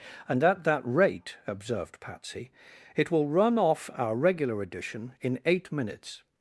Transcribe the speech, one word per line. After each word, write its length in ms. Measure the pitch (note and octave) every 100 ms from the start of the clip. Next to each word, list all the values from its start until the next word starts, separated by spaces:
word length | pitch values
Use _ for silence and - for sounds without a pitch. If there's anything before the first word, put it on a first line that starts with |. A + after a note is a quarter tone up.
| - - -
"And 160 | B2+
at 200 | D#3+ F#3+
that 180 | E3 D3+
rate," 540 | B2 C3+ F#3+ F2+ - -
observed 540 | - G2+ G#2+ A2 D#2+ -
Patsy, 520 | - F2+ - - B2 _ - - -
"It 160 | - D3
will 160 | E3 D3
run 320 | E3 A3 A#3
off 320 | F3 D3+ -
our 220 | - A#2 A2+
regular 460 | E3 F3+ C3+ G#2+
edition 540 | F#2+ F#2 - A#2 A#2+ -
in 200 | C3 B2+
eight 280 | D#3+ F3+ -
minutes." 500 | D3+ A2 - - - _ _